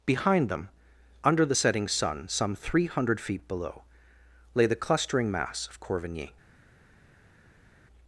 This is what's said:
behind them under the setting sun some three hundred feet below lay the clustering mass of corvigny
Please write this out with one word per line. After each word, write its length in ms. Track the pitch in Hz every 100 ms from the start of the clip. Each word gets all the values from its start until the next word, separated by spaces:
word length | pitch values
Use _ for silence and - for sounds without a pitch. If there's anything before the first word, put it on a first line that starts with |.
behind 440 | - 131 196 190 117
them 200 | 82 92 - _ - - -
under 220 | 139 160
the 100 | 151
setting 360 | 131 123 107 104
sun 400 | - 98 76 90
some 260 | - 104
three 320 | 101 - 165 170
hundred 320 | - 120 110
feet 260 | - 95 -
below 340 | 92 80 - - - _ - - - -
lay 100 | 123
the 120 | 117 113
clustering 520 | - 156 - 131 113
mass 380 | 92 69 - -
of 120 | -
corvigny 500 | - 92 85 82 69 - - - - - - - - - - - - - - - - -